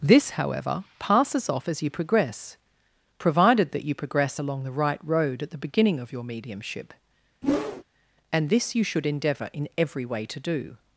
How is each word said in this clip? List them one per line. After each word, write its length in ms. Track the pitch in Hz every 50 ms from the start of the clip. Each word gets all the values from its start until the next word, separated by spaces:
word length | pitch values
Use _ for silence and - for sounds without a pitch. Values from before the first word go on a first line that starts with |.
| -
This, 280 | 143 214 285 - -
however, 520 | - - 139 139 131 135 131 135 135 180 196 _ _
passes 500 | _ - - 202 233 277 - - 269 -
off 220 | - 139 131 - -
as 140 | 156 - 156
you 80 | 143
progress, 640 | - - 165 160 220 220 165 120 - - - - - _ _ _ _ _ _ _ _ _ _ _ _ _
provided 540 | - 175 143 170 180 220 254 220 180 139
that 120 | - 139 135
you 100 | 147 139
progress 460 | - 151 135 - 147 143 135 - -
along 240 | 143 139 139 135
the 100 | 131 135
right 280 | 127 143 151 147 143 -
road 400 | - 156 160 160 156 143 127 120
at 80 | 151 -
the 80 | - 139
beginning 400 | - 151 - 220 220 214 170 131
of 140 | 120 117
your 100 | - 123
mediumship, 720 | 120 120 117 113 104 - 101 98 - - - - - - - _ _ _ _ _ _ _ _ _ - 277 294 415 427 - - - - _ _ _ _ _ _ _ _ _
and 180 | - 160 156 147
this 240 | 196 240 - - -
you 120 | 233 208
should 200 | - - 165 139
endeavour 440 | 151 147 143 - 151 139 - 110 -
in 160 | - 147 147 - _
every 280 | - 165 139 - 139 123
way 200 | 120 123 107 110
to 140 | - - 135
do. 380 | 135 170 170 139 - 78 107 - _ _ _